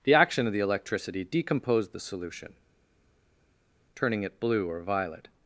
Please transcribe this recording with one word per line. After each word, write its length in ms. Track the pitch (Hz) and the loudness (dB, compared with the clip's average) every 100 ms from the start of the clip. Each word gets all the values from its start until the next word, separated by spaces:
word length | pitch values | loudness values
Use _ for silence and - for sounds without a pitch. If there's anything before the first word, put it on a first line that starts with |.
The 120 | - | 6
action 320 | 147 139 - 117 | 6 6 2 0
of 60 | |
the 60 | 104 | 0
electricity 640 | 101 101 - 101 - 92 | 0 -2 -2 -6 -4 -8
decomposed 680 | 92 165 160 143 123 113 98 | -2 -2 0 -2 2 0 0
the 60 | 87 | -10
solution, 540 | - 95 85 - 82 - _ _ _ _ _ _ _ _ _ _ _ _ _ - | -10 -10 -10 -12 -18 -20 _ _ _ _ _ _ _ _ _ _ _ _ _ -2
turning 260 | 131 110 | 0 0
it 160 | 95 _ | -4 _
blue 300 | 117 113 87 | 0 0 0
or 120 | 82 | -6
violet. 460 | 87 98 90 80 - _ | -2 -2 -2 -8 -18 _